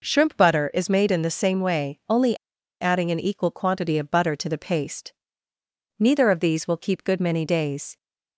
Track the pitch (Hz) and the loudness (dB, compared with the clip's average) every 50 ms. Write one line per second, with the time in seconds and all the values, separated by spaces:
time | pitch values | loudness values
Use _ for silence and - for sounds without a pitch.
0 | - - - 277 311 311 - - 196 170 156 151 147 143 - 185 180 - 190 190 | -6 0 2 2 2 2 4 4 4 4 4 2 -2 -2 -2 -4 -2 0 2 2
1 | 208 196 190 165 160 165 - - - 190 190 190 185 185 175 151 143 139 143 _ | 2 2 0 0 0 -4 -4 -2 0 0 0 0 0 0 0 -2 -2 -4 -8 _
2 | _ - 214 240 262 247 214 - _ _ _ _ _ _ _ _ - 180 180 180 | _ -2 0 2 2 0 0 -4 _ _ _ _ _ _ _ _ -2 0 0 0
3 | 175 170 170 165 - 190 202 _ - 170 _ - - 185 190 - 175 165 156 151 | 0 0 -2 -2 -2 -4 -2 _ -2 -2 _ -2 -2 -2 -2 0 -2 -2 -2 -2
4 | 147 - - 170 170 165 151 - - 160 160 151 - - 185 156 139 120 - - | -2 0 0 0 2 0 -4 -4 -4 -6 -6 -6 -4 -4 -2 -2 -2 -6 -10 -14
5 | - - _ _ _ _ _ _ _ _ _ _ _ _ _ _ _ _ _ _ | -16 -18 _ _ _ _ _ _ _ _ _ _ _ _ _ _ _ _ _ _
6 | 214 240 294 285 262 214 185 165 180 165 160 160 - - 170 - - - 190 - | 2 2 4 4 4 4 4 2 2 0 0 0 -2 -4 -4 -4 -2 -4 -4 -2
7 | _ - 190 180 180 170 165 165 160 - 175 165 156 147 139 147 - - - _ | _ -2 -2 0 0 -2 -2 -2 0 0 0 0 0 -2 -4 -8 -10 -14 -18 _
8 | _ _ _ _ _ _ _ | _ _ _ _ _ _ _